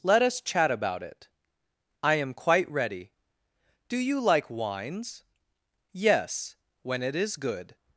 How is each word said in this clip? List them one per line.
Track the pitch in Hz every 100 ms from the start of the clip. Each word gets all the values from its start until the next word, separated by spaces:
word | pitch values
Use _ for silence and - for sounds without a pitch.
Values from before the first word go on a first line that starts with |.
"Let | 185 220
us | 247 -
chat | - 180 156
about | 117 104 90
it." | 87 - - _ _ _ _ _ _ _
"I | 147
am | 156 135
quite | 123 - 175 -
ready." | 147 117 95 92 _ _ _ _ _ _ _ _
"Do | 247
you | 254 277
like | 226 160 -
wines?" | 113 107 98 113 190 233 - _ _ _ _ _ _ _
"Yes, | 180 214 147 - - - _ _ _
when | 127 127
it | 127 147
is | 208
good." | 156 135 95 90 _ _